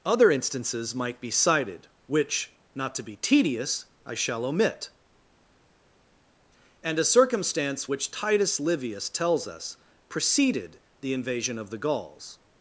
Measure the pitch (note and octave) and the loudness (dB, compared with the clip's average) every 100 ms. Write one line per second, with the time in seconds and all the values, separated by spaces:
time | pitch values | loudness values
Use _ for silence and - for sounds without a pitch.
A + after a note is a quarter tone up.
0 | - A#3 A3 C#3 - C3 A#2 A#2 A2+ B2 | 2 6 8 6 0 -4 -4 -4 -6 -4
1 | B2 A#2+ A#2+ - F3+ D#3 A#2 E2+ - _ | -4 -6 -4 2 4 2 0 -8 -18 _
2 | - D3+ C#3+ - - _ _ C3+ C3+ - | -2 0 0 -4 -6 _ _ -8 -6 -6
3 | A2+ G#2 - C#4+ F#3 A#2 C#3 - - _ | -10 -8 2 4 4 0 -4 -6 -8 _
4 | - A#2 - A#2 B2 E3 G#3 - - _ | -10 -4 -2 -2 -2 2 2 0 -14 _
5 | _ _ _ _ _ _ _ _ _ _ | _ _ _ _ _ _ _ _ _ _
6 | _ _ _ _ _ _ _ _ D#3+ D#3+ | _ _ _ _ _ _ _ _ -4 0
7 | D#3 A#3+ B3+ A3+ F3+ D#3+ C#3 C3+ - C#3 | 4 6 6 2 -2 -2 -2 -4 -4 -4
8 | - - G#3 G#3 G3 - D3 E3 B2 G2+ | -4 -4 0 2 2 0 0 0 -2 -6
9 | - - E3+ D#3 G#2 E2 - - _ _ | -8 -2 0 0 -2 -10 -14 -14 _ _
10 | _ D#3 - - C4+ C#3+ E2+ - _ _ | _ -4 0 4 2 2 -6 -16 _ _
11 | C3+ C3 B2+ A#2+ A2+ A2+ G#2 A2 C#3+ C3 | -4 -4 -2 -2 -4 -6 -8 -4 -2 -2
12 | D#2 C#2+ - - _ _ | -4 -16 -20 -20 _ _